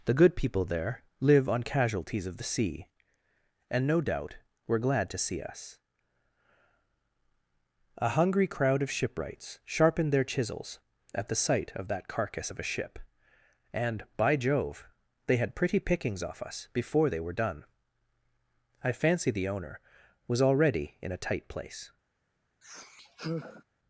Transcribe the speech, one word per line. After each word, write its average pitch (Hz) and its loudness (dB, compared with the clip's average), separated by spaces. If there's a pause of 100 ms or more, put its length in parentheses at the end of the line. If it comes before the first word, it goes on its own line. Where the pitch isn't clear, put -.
"The 120 2
good 175 8
people 98 0
there 87 -4 (160)
live 139 8
on 120 0
casualties 110 -2
of 90 -8
the - -8
sea, 85 -2 (800)
and 127 0
no 160 2
doubt 76 -4 (280)
were 117 0
glad 123 0
to 95 -6
see 85 -4
us. - -12 (2250)
A 120 -2
hungry 185 2
crowd 135 2
of 139 -2
shipwrights - -6
sharpened 160 2
their 139 4
chisels - -4 (340)
at 101 -4
the 110 -2
sight - 0
of 95 -8
that 95 -4
carcass - -4
of 95 -8
a - -6
ship. - -6 (760)
And, 113 -4 (100)
by 131 4
Jove! 120 0 (380)
they 131 4
had 117 -2
pretty 185 2
pickings 110 -2
off - -8
us - -12
before 147 2
they 82 0
were 85 -6
done. 92 -4 (1160)
I 127 0
fancy 165 2
the 95 -2
owner 92 -8 (460)
was 120 0
already 135 2
in 92 -6
a 87 -4
tight - -4
place. - -12 (2000)